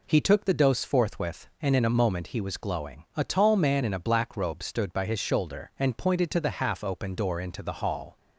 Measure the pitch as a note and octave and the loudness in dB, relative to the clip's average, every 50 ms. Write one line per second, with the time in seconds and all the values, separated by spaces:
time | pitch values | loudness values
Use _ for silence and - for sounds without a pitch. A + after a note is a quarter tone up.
0 | _ - - D3+ - - G#3+ G#3 - - E3+ A#2+ D3 C3+ C3 - - - - C3 | _ 4 2 2 6 4 2 4 4 -2 2 4 4 4 4 0 -2 0 2 2
1 | A2+ G2 - - F#2 F2 E2+ - - - _ _ - C#3+ C3+ C3 A#2 A2+ A#2+ A#2+ | 2 2 -2 -4 -6 -6 -6 -10 -18 -20 _ _ 0 2 2 4 2 2 4 4
2 | A#2+ A2 F#2 F2 F2 - - A#2 G2 G2 - - - G#2 F#2 E2 D2 D2 C2 D2+ | 2 2 2 -2 -4 -4 -4 -4 -4 -4 -6 -6 -4 -4 -4 -2 -4 -8 -12 -16
3 | - _ _ D#3+ C#3 - - F#3 G#3 A3 A3 G3+ E3 C#3 C#3 C#3 C3+ G#2+ G2 F#2 | -20 _ _ -6 -4 -2 2 2 4 4 4 4 4 2 2 2 0 0 -2 -2
4 | - A2+ A2+ A2+ A2+ _ - G#2 F#2+ E2+ D#2+ E2 - - - A#2+ G#2 F2+ _ F#2+ | 0 2 2 2 0 _ -4 -2 -2 -2 -2 -4 -8 -6 -2 -2 -4 -2 _ -4
5 | F#2+ F#2+ A2+ G#2+ - - C#3 A2 F#2 D#2+ - C#3+ - - _ - C#3 C3 A#2+ - | -2 -2 -2 -4 -2 0 0 -2 -2 -4 -8 -12 -12 -14 _ -2 -2 -2 -2 0
6 | - F#3 F#3 E3+ F3+ D#3 - F3 C#3+ C3 G#2 - C3+ A#2 G2 - - G2 F#2+ - | 0 0 2 2 0 0 0 -2 -2 -2 -2 -2 -2 -2 -2 -2 -4 -4 -4 -4
7 | G#2+ F#2+ F#2+ F#2+ G#2 F#2+ E2+ E2+ F#2 F2+ - - F2 F2 F2 - A2+ F#2 D2+ C#2+ | -4 -6 -2 -2 -2 -2 -2 -2 -4 -6 -8 -6 -6 -6 -6 -2 -2 -2 -2 -4
8 | C#2 E2+ - _ _ _ _ | -8 -12 -16 _ _ _ _